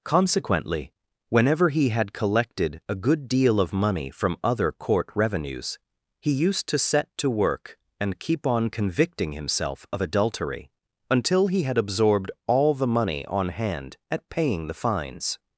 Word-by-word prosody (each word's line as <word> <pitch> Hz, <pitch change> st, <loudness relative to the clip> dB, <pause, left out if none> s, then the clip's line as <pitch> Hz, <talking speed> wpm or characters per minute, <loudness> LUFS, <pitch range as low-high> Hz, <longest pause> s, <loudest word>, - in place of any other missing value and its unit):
Consequently, 105 Hz, -, +1 dB, 0.4 s
whenever 145 Hz, +10 st, +5 dB
he 145 Hz, -3 st, +2 dB
had 110 Hz, -3 st, -1 dB
collected 105 Hz, -7 st, 0 dB
a 100 Hz, -, -1 dB
good 135 Hz, +8 st, +1 dB
deal 130 Hz, -4 st, +4 dB
of 95 Hz, -1 st, +1 dB
money 95 Hz, -8 st, 0 dB
from -, -, -2 dB
other -, -, +1 dB
Court -, -, 0 dB
revenues, 80 Hz, -, -2 dB, 0.4 s
he 150 Hz, -, 0 dB
used 170 Hz, +8 st, +1 dB
to 150 Hz, -, +1 dB
set 150 Hz, +1 st, +2 dB
to 140 Hz, -, +1 dB
work 110 Hz, -5 st, -1 dB, 0.2 s
and 100 Hz, -3 st, -3 dB
keep 165 Hz, -3 st, -2 dB
on 115 Hz, -2 st, +2 dB
convicting 105 Hz, -, -1 dB
himself 70 Hz, -2 st, -2 dB
of -, -, -2 dB
adultery -, -, -1 dB, 0.4 s
until 185 Hz, +10 st, +4 dB
he 190 Hz, -1 st, +1 dB
had 130 Hz, -3 st, -2 dB
absorbed 105 Hz, -2 st, +2 dB, 0.2 s
all 140 Hz, +5 st, +4 dB
the 135 Hz, -1 st, -1 dB
money 115 Hz, -, 0 dB
on 95 Hz, -1 st, -1 dB
hand 90 Hz, -, -5 dB
at -, -, -4 dB
paying 120 Hz, -, -1 dB
the 80 Hz, -, -5 dB
fines. 90 Hz, -, -3 dB
110 Hz, 155 wpm, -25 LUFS, 95-140 Hz, 0.4 s, whenever